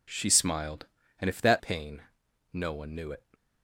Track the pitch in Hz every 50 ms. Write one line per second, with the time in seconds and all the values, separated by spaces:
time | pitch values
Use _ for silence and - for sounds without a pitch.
0 | _ - - - - 101 - - - 92 82 78 78 76 78 76 - _ _ _
1 | _ _ _ _ 98 95 - - - 113 117 - - - 92 80 76 73 73 73
2 | - _ _ _ _ _ _ _ _ _ - 90 87 82 78 73 76 76 78 80
3 | 82 76 73 - _ _ _ _ _ _ _ _